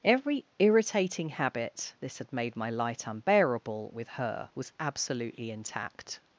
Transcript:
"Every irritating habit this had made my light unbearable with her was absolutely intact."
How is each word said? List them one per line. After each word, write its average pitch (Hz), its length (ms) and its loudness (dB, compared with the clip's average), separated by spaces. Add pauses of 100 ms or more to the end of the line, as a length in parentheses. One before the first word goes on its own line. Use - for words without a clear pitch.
"Every 269 420 4 (120)
irritating 202 720 4
habit - 720 -4
this 135 160 -8
had - 160 -10
made 120 220 -2
my 113 140 -4
light 117 360 -2
unbearable 113 880 2
with 117 160 -8
her 113 460 -4
was - 240 -8
absolutely 120 720 -4
intact." - 720 -10 (160)